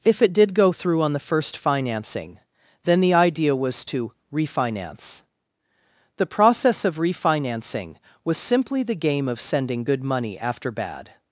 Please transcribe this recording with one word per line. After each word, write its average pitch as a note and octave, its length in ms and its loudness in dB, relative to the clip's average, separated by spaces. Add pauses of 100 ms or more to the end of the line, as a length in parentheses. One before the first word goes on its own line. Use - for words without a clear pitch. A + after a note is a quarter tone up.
If A3 180 4
it G3 120 4
did G3+ 200 4
go F#3+ 180 4
through E3 340 0
on D3 100 2
the C#3+ 60 -2
first - 380 -4
financing A2 800 -4 (460)
then F3 160 4
the F3+ 120 4
idea D#3+ 420 4
was C3 300 -4
to A#2+ 300 -6 (200)
"refinance." A#2 920 -6 (960)
The F#3+ 80 2
process - 580 2
of E3+ 120 0
"refinancing" C3 1000 -2 (280)
was D#3+ 140 -2
simply C4 460 -2
the A3 100 -4
game C#3+ 340 -2
of A#2+ 120 -4
sending B2 440 -4
good C3+ 220 -2
money B2 340 -4
after A#2+ 340 -6
bad. F2+ 420 -10 (180)